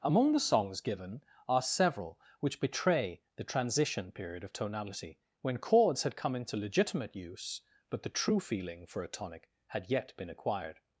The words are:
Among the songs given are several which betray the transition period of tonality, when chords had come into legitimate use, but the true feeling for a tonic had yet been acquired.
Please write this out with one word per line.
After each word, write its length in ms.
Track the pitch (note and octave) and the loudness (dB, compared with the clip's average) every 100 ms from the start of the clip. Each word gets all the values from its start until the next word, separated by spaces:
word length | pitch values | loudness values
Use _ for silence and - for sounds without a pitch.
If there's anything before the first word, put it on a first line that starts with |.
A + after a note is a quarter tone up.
Among 300 | B2+ F3 C#4+ | 6 6 6
the 60 | D4+ | 4
songs 420 | - A#2 G2+ F2 | 4 2 2 -4
given 420 | - F2 F#2 A#2 _ - - | -4 -4 -6 -10 _ -14 0
are 140 | B2+ | 2
several 580 | - - F3+ G#2 E2+ - - _ | 2 2 2 2 -8 -10 -20 _
which 200 | C#3+ - | -4 0
betray 640 | C3 - F#3 D#3+ G2 E2+ _ | -2 2 4 4 2 -6 _
the 80 | - | -10
transition 680 | - C3+ B2 C#3+ D3+ - F#2 | -2 0 2 2 2 0 -6
period 320 | - F2 F2 | -8 -8 -6
of 80 | F#2+ | -8
tonality, 680 | - G#2 G#2+ G#2 G2 E2 - _ _ | -4 -4 -4 -6 -8 -12 -14 _ _
when 160 | C3 B2 | -4 -4
chords 460 | - A3+ G#3+ C#3 | 4 6 6 2
had 120 | C#3+ | -2
come 200 | - C#3 | -2 -4
into 220 | B2+ A#2+ A2 | -2 -4 -4
legitimate 580 | G#2 C3+ G3+ D#3+ A2 | 0 2 2 0 -4
use, 460 | G2+ E2+ F#2+ - - _ _ _ | -8 -10 -10 -10 -10 _ _ _
but 140 | A2+ | -6
the 60 | - | -4
true 300 | - - G#3 | -2 2 2
feeling 460 | - G#2 F2+ F2 | 2 -4 -4 -10
for 180 | F2 G2+ | -10 -8
a 40 | F2 | -8
tonic 420 | - F#2 E2 _ _ _ | -8 -10 -10 _ _ _
had 220 | G#2+ F#2+ | -8 -2
yet 240 | B2+ - - | -2 -2 -12
been 120 | F2 | -12
acquired. 520 | - - G2+ D#2+ D#2 _ _ | -6 -4 -2 -4 -12 _ _